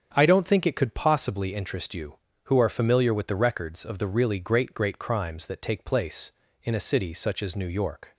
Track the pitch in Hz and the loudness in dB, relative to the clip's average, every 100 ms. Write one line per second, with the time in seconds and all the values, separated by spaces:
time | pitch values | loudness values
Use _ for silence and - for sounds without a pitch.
0 | _ - 151 190 175 196 165 - 123 - | _ 4 6 6 4 2 2 0 -2 2
1 | 156 151 - 98 95 101 92 90 - 90 | 2 2 0 -2 -4 -4 -4 -6 -6 -6
2 | 73 - _ _ - 135 117 - 113 123 | -10 -14 _ _ 0 4 4 2 2 4
3 | 123 104 - 98 120 - 82 82 - 95 | 4 0 -2 0 0 0 -8 -8 -8 -4
4 | 98 104 120 101 87 117 131 - 104 - | -2 0 0 0 0 0 0 -2 -2 -2
5 | - 113 87 82 - 92 - 107 - 127 | -4 -2 -2 -6 -8 -6 -4 -6 -2 -2
6 | 87 - - _ _ _ - 110 - 127 | -2 -6 -6 _ _ _ -4 -2 0 0
7 | 90 82 107 - 98 98 90 92 92 71 | -2 -4 -4 -4 -4 -4 -4 -2 -4 -6
8 | - | -18